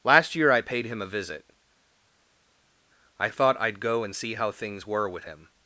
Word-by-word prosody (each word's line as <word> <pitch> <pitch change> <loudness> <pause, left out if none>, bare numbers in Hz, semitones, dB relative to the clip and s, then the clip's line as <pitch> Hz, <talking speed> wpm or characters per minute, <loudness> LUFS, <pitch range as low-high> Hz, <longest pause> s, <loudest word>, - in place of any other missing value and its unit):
"Last 160 0 +7
year 155 -2 +6
I 120 - +6
paid 120 -1 -4
him 115 -2 -7
a 100 - -6
visit. 100 -1 -7 1.7
I - - +1
thought 130 0 +3
I'd 105 -3 -1
go 115 0 0
and 100 -1 -8
see 115 +1 -4
how 110 -2 -2
things 100 -3 -10
were 105 -1 -1
with 90 - -12
him. - - -17
115 Hz, 190 wpm, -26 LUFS, 105-120 Hz, 1.7 s, Last